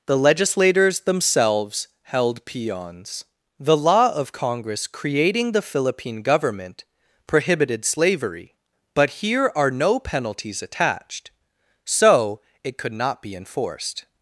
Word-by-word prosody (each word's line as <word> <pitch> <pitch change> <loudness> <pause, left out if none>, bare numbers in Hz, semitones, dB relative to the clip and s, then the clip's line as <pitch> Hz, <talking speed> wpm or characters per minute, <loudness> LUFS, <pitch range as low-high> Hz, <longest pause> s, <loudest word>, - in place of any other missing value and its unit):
The 140 - +2
legislators 190 +5 +4
themselves 110 - +1 0.2
held 120 -2 -2
peons. 95 -7 -9 0.3
The 155 +3 +4
law 205 +11 +4
of 140 -5 -5
Congress 115 -3 -5
creating 180 +12 0
the 215 -2 +1
Philippine 130 - -5
Government 110 - -1 0.4
prohibited 150 -8 +1
slavery, 170 +2 0 0.4
but 145 0 +4
here 250 +5 0
are 140 -2 +2
no 155 - +1
penalties 110 - -6
attached, - - -3 0.5
so 105 0 +4 0.2
it 135 0 -8
could 110 - -7
not 120 +3 -4
be 100 -4 -12
enforced. 95 +1 -7
140 Hz, 115 wpm, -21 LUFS, 110-180 Hz, 0.5 s, legislators